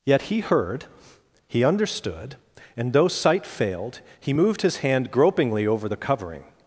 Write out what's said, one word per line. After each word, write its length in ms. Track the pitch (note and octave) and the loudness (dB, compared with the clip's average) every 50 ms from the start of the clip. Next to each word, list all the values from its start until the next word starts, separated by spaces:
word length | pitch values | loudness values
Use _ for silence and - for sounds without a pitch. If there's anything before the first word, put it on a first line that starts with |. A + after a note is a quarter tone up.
| _ | _
Yet 180 | - D#3 C3+ - | 4 2 2 2
he 160 | - G#3 A3+ | -2 -4 -4
heard, 460 | G3+ - F#3 C#3+ F#2+ E2+ A2 - - - - - - - - _ _ _ _ _ _ | 0 2 0 0 2 -2 -6 -10 -12 -16 -20 -20 -20 -20 -20 _ _ _ _ _ _
he 160 | _ - A#2+ A#2+ | _ 0 2 4
understood, 720 | C#3+ F#3 G#3 G#3+ G3 - - - G2+ D#2+ D#2+ - C3 - - _ _ _ - - - _ | 4 2 2 -2 -4 -4 -8 -8 -8 -8 -8 -12 -14 -16 -18 _ _ _ -20 -20 -16 _
and 180 | A#2 A#2 B2 A#2+ | -6 -4 2 4
though 140 | C#3 E3 | 4 4
sight 380 | F3+ - - - E3+ E3 G3 - | 4 0 2 2 2 2 2 -2
failed, 540 | - - - B2 G2+ F#2 E2+ G2 B2 - - - - - _ | -10 -4 -4 -4 -2 -2 -6 -8 -10 -12 -16 -20 -20 -20 _
he 140 | - C#3+ | -6 -2
moved 300 | C3+ D3+ F3 A3 G#3 - | 2 2 2 2 2 0
his 160 | - F3+ - | -2 -2 -2
hand 340 | - - C3+ C3 C3 B2+ G#2+ | 0 0 0 0 0 0 0
gropingly 540 | - B2 D3 F#3 - - D3+ A#2+ G#2+ G#2+ G#2+ | 2 4 4 4 4 2 0 0 0 0 0
over 240 | G#2 A2+ G#2+ G#2+ | 0 0 0 -2
the 80 | G2+ G#2+ | -6 -6
covering. 480 | - - - C#3 A2+ F#2 E2+ E2 C#2+ C2 - _ _ _ | -6 -2 -2 -2 -2 -2 -12 -12 -14 -16 -20 _ _ _